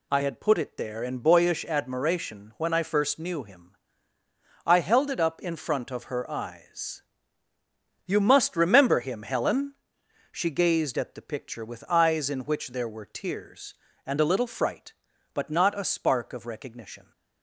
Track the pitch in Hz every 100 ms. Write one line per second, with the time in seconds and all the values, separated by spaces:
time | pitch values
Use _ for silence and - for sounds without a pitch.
0 | _ 143 139 123 - 208 143 - 110 110
1 | 123 131 135 175 175 165 - 151 127 127
2 | 147 175 - 104 104 _ 160 165 160 151
3 | 143 - 170 170 104 90 87 _ _ _
4 | _ _ _ _ _ _ - 180 143 240
5 | 285 240 160 - 180 165 - 143 120 123
6 | - 123 127 143 98 87 78 - - -
7 | _ _ _ _ _ _ _ _ _ _
8 | - 202 202 277 - 170 165 240 247 139
9 | 131 110 107 127 135 247 277 _ _ _
10 | _ _ _ - 165 143 175 165 147 139
11 | 127 - - 143 - - 113 117 - 170
12 | 165 160 135 135 127 151 - 127 120 107
13 | 101 - 190 123 87 92 - - _ _
14 | - 143 156 196 233 - 131 87 - _
15 | _ _ _ - 135 160 190 202 190 -
16 | 151 127 - 123 113 110 127 117 104 -
17 | - _ _ _